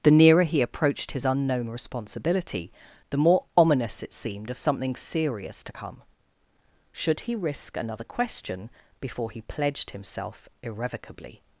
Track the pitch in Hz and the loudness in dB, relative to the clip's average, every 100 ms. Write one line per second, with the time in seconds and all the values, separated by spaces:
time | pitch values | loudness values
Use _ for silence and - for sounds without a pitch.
0 | 151 156 160 165 165 151 120 - 147 135 | 8 8 8 8 4 0 -2 0 -2 0
1 | - 135 131 135 135 127 117 117 - 127 | -6 -2 0 0 0 -2 -4 -6 -6 -6
2 | 107 117 156 185 - 95 85 - - - | -4 -2 -2 -2 -2 -8 -8 -18 -20 -20
3 | _ 143 160 180 - - 160 139 113 - | _ 2 4 4 4 4 6 4 2 0
4 | - - 117 101 107 123 - 139 131 123 | 2 0 0 -4 -8 0 0 0 -2 0
5 | - 160 156 110 - - - - 95 - | 0 0 -2 -4 -6 -8 -8 -8 -12 -12
6 | _ _ _ _ _ _ _ _ _ - | _ _ _ _ _ _ _ _ _ -4
7 | - 156 - 233 170 143 - - 113 110 | -2 -2 -2 -4 -2 2 0 0 -8 -8
8 | - - 247 - - 92 101 - _ _ | -8 -4 0 0 -2 -8 -10 -18 _ _
9 | - - 113 113 - - 147 139 - 98 | -10 -6 -6 -8 -10 -2 -2 -2 -8 -4
10 | 98 - 98 - - _ 120 107 123 113 | -2 -2 -4 -12 -20 _ -12 -6 -6 -8
11 | - - - - _ _ | -12 -16 -16 -18 _ _